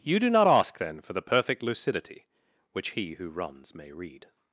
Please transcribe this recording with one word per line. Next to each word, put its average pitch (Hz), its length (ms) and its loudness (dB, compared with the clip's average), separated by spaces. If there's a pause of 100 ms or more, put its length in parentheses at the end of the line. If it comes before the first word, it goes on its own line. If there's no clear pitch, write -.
You 170 160 0
do 240 120 2
not 220 160 6
ask 127 320 4
then 78 240 -6
for - 120 -16
the 92 80 -2
perfect 123 400 0
lucidity - 640 -6 (440)
which - 200 -6
he 85 240 -6
who 87 140 -10
runs 76 460 -10
may 73 160 -16
read. 76 360 -14 (260)